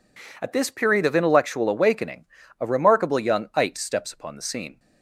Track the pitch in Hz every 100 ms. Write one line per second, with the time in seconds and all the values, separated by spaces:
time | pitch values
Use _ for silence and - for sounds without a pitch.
0 | _ - - - - 262 277 - 220 208
1 | 151 156 170 151 - 131 110 104 202 220
2 | 78 64 _ - - _ 117 127 180 220
3 | 165 139 113 107 107 - 104 - - 110
4 | - - 78 71 - 123 78 - _ _